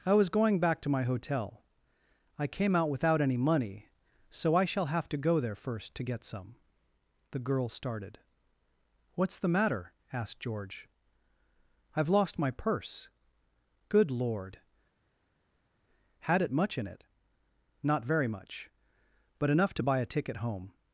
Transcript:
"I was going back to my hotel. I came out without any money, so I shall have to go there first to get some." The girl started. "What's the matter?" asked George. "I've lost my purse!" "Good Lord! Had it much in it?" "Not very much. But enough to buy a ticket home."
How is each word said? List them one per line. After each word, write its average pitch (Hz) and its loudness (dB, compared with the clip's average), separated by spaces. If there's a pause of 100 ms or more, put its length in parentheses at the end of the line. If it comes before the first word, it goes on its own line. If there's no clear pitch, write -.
"I 185 2
was 208 6
going 214 4
back 165 2
to - -2
my 135 2
hotel. 123 -2 (760)
I 147 -2
came 196 0
out 165 2
without 156 2
any 131 2
money, 123 0 (440)
so 160 0
I 185 4
shall 180 -2
have 156 -2
to 151 -2
go 160 2
there 113 -2
first - -8
to - -8
get 120 -6
some." 104 -12 (760)
The 135 -6
girl 127 -2
started. 107 -8 (960)
"What's 185 -2
the - -2
matter?" 170 0 (180)
asked 120 -6
George. 104 -8 (1080)
"I've 156 0
lost 196 2
my 139 2
purse!" - -4 (800)
"Good 208 6
Lord! 117 -4 (1600)
Had 185 2
it 165 0
much 160 0
in 113 -4
it?" 92 -14 (800)
"Not 139 0
very 143 2
much. - -10 (680)
But 143 2
enough 170 4
to - -2
buy 131 2
a 120 0
ticket 131 -4
home." 101 -6 (200)